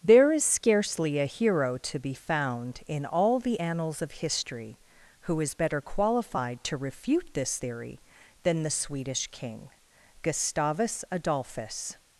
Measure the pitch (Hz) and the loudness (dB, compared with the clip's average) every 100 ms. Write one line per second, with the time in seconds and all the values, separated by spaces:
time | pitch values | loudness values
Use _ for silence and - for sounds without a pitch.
0 | 165 233 285 311 - - 233 208 208 - | 10 10 10 6 2 4 4 4 2 -2
1 | 160 143 139 - 226 170 131 127 - 151 | 0 0 -2 2 2 4 0 -2 -6 -6
2 | 160 151 - 156 139 120 123 - - 147 | -6 -8 -2 0 0 -4 -6 -10 -6 -6
3 | 143 170 208 254 247 226 170 170 160 151 | -2 2 2 2 0 -2 -2 -2 -4 -4
4 | 160 - 156 - - 120 110 113 _ - | -8 -6 -4 -4 -6 -10 -12 -16 _ -20
5 | - _ - 160 151 - 160 147 - - | -20 _ -2 0 -2 0 -2 -2 -2 0
6 | 208 240 220 135 123 123 - 139 135 - | 2 2 -2 -4 -4 -6 -6 -6 -6 -6
7 | - 330 359 147 131 - 127 117 120 - | -2 -2 0 -4 -4 -4 -6 -8 -12 -16
8 | - - - _ 180 165 156 - - 143 | -20 -20 -20 _ 0 2 0 -2 -4 -6
9 | 131 127 - - 123 107 - - _ _ | -4 -4 -6 -8 -10 -10 -16 -20 _ _
10 | - - 160 147 - - 151 156 233 - | -20 -4 -2 0 -2 0 0 2 -2 -2
11 | - 180 165 143 - - 110 - - - | -6 -4 0 0 -2 -8 -8 -8 -10 -12
12 | _ | _